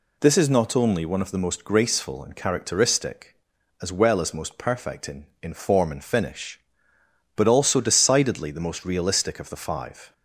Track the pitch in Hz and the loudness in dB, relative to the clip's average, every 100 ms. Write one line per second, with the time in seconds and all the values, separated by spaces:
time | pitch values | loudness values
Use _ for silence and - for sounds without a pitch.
0 | _ _ 147 165 143 131 110 131 117 90 | _ _ 4 6 4 4 4 2 2 2
1 | 82 95 92 95 90 - - 104 117 - | 0 -2 -2 -2 -2 -4 0 2 2 -2
2 | - 65 - - 98 90 - 87 117 - | -4 -10 -12 -6 -4 -4 -4 0 2 2
3 | 69 - - _ _ _ _ _ 90 92 | -4 -12 -20 _ _ _ _ _ -10 2
4 | 113 98 78 80 78 - - 123 - 69 | 2 4 -2 -6 -12 -6 -6 -4 -8 -10
5 | - 71 71 _ 82 - - 98 85 71 | -12 -14 -18 _ -14 -10 0 2 2 -4
6 | - 120 85 - - - _ _ _ _ | -4 -2 -2 -8 -14 -16 _ _ _ _
7 | _ _ _ - 107 127 139 139 113 - | _ _ _ 2 4 6 4 0 2 2
8 | - 135 135 82 78 73 85 80 90 90 | 4 4 2 -2 -6 -4 -6 -6 -4 -2
9 | 90 - - - 78 - - 78 64 - | 0 -2 -4 -8 -14 -10 -6 -6 -8 -14
10 | - _ | -20 _